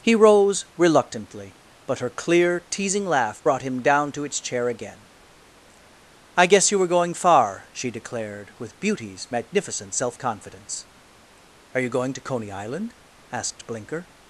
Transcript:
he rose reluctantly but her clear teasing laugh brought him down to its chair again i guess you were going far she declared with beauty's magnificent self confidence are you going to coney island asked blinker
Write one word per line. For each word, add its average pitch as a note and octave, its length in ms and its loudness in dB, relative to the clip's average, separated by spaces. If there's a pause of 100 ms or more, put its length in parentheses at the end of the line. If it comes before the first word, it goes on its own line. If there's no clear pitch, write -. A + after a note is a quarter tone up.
he A#3 140 4
rose G3+ 500 6 (120)
reluctantly A2+ 800 0 (280)
but B2+ 140 -4
her B2 100 -6
clear F3 640 0
teasing G3 340 -2
laugh C3 400 -2
brought C3 200 0
him C3 200 -6
down C#3+ 300 2
to D3 120 -8
its C#3 140 -8
chair B2 300 -4
again G#2 400 -10 (1300)
i F3+ 100 6
guess F#3 240 4
you G3+ 80 0
were F#3+ 80 2
going F3 280 0
far B2 580 2
she - 180 -8
declared G#2+ 680 -12
with A#2 200 -14
beauty's A#2+ 520 -6
magnificent A#2 640 -6
self B2 220 -4
confidence - 680 -10 (880)
are C3 60 -2
you B2+ 80 -2
going B2+ 260 -2
to - 80 -12
coney A2+ 300 -8
island B2 420 -10 (380)
asked - 340 -10
blinker A#2+ 440 -12 (200)